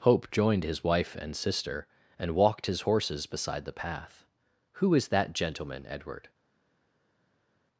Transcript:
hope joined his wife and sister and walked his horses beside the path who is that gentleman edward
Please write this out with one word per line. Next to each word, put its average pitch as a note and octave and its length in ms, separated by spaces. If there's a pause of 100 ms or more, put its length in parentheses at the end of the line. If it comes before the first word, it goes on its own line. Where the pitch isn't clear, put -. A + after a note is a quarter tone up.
hope B2 300
joined G#2+ 320
his D#2+ 200
wife E2+ 320
and D2+ 200
sister D2 520 (300)
and E2+ 180
walked G#2 320
his F#2 160
horses G2+ 460
beside D2 380
the D2+ 80
path - 520 (480)
who F#3 220
is C3 140
that G2 240
gentleman D2 540
edward C#2+ 420 (1500)